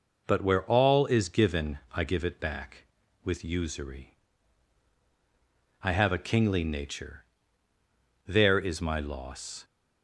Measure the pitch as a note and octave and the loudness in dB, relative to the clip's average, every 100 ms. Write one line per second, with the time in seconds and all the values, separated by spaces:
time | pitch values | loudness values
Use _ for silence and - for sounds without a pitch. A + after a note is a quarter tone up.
0 | _ _ - G2+ F#2+ F#2+ - A#2+ C3+ C#3+ | _ _ -2 0 2 2 4 4 6 4
1 | C#3 A#2+ F2+ - G#2 E2+ D2+ C#2+ _ - | 4 0 2 2 2 2 -4 -8 _ -6
2 | - F2+ F2 - - - C2 - _ _ | -2 -2 -4 -6 -8 -8 -12 -20 _ _
3 | _ _ F#2+ F2 F2 F2 E2 D2+ C2+ C2 | _ _ -6 -6 -4 -4 -4 -8 -12 -12
4 | C2 _ _ _ _ _ _ _ _ _ | -18 _ _ _ _ _ _ _ _ _
5 | _ _ _ _ _ _ _ _ G2 F#2 | _ _ _ _ _ _ _ _ -2 2
6 | G#2 F2 - A2+ G#2+ F#2+ D#2+ D2 C#2+ - | 2 0 0 2 2 2 -2 -4 -8 -10
7 | - D2 _ _ _ _ _ _ _ _ | -12 -16 _ _ _ _ _ _ _ _
8 | _ _ - F#2+ G#2 G2 F#2 D#2 E2 D#2 | _ _ 0 4 6 4 0 -4 -4 -4
9 | C#2+ C2+ C2 - - - - _ _ _ | -4 -8 -12 -14 -14 -16 -20 _ _ _